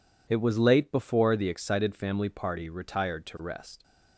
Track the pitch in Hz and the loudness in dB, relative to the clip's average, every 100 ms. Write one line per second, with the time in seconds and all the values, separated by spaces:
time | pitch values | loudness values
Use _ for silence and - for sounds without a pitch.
0 | _ _ _ 117 117 110 117 135 143 135 | _ _ _ 0 2 4 6 6 4 -6
1 | - 120 113 110 95 85 - 101 104 - | 0 2 4 2 0 -4 -2 0 0 -2
2 | 98 101 101 - 95 85 82 87 87 98 | -4 -2 -4 -4 -6 -6 -8 -10 -6 -4
3 | 95 82 - 80 85 - - - _ _ | -4 -6 -10 -12 -10 -10 -14 -20 _ _
4 | _ | _